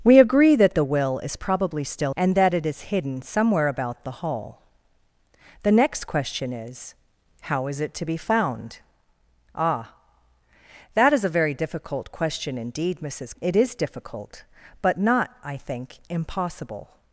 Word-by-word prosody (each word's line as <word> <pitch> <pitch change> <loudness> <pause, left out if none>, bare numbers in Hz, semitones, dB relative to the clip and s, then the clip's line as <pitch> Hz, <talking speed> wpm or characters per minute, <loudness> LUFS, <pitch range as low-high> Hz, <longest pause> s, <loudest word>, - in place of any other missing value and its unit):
We 245 +3 +10
agree 275 +4 +9
that 195 -7 +6
the 160 - +3
will 140 -2 0
is - - -6
probably 190 -6 -2
still 140 0 -3
and 185 +3 +2
that 190 -2 +5
it 170 -2 -2
is 155 +6 -6
hidden 135 -9 -2
somewhere 210 - +2
about 125 -3 -4
the 130 -2 -10
Hall. - - -7 1.0
The 205 - +2
next 245 +8 +4
question 135 -3 -3
is, 120 +1 -12 0.5
how 135 -1 -3
is 140 0 -6
it 150 - -4
to 170 - -6
be 165 0 -3
found?" 135 - -1 0.8
"Ah! - - -2 1.0
that 260 +6 +7
is 275 -7 +3
a 185 -3 -1
very 160 -3 +3
difficult 155 -1 -6
question 150 -4 -4
indeed, 150 +10 -4
Missus 140 -5 -9
It 180 +3 -1
is 240 +3 +4
difficult, - - -8 0.4
but 185 -2 +2
not, 245 +5 +1
I 145 -1 -8
think, 125 -1 -10
impossible. 175 +1 -7
165 Hz, 155 wpm, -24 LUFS, 135-200 Hz, 1.0 s, We